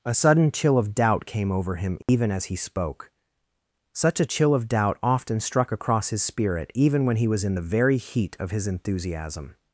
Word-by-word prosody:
A 120 -1 -2
sudden 155 +4 +5
chill 140 -5 +3
of 105 -3 -1
doubt 115 -3 +2
came 100 -3 -3
over 95 0 -2
him 90 0 -4
even 120 -3 +1
as 95 -1 -3
he 95 - -7
spoke. 90 -5 -6 0.8
Such 165 +2 +1
a - - +4
chill 150 -1 +2
of 120 -5 0
doubt 105 -4 +1
often 120 -3 0
struck 125 +2 0
across 110 -1 -1
his 110 -2 -2
spirit 95 -8 -2
even 140 0 +3
when 120 -2 +1
he 115 0 +1
was 110 -2 0
in 95 -2 -1
the 90 - -3
very 120 +10 +2
heat 110 -4 -4
of 95 - -6
his 105 -1 -3
enthusiasm. 85 -6 -6
110 Hz, 205 wpm, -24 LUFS, 95-125 Hz, 0.8 s, sudden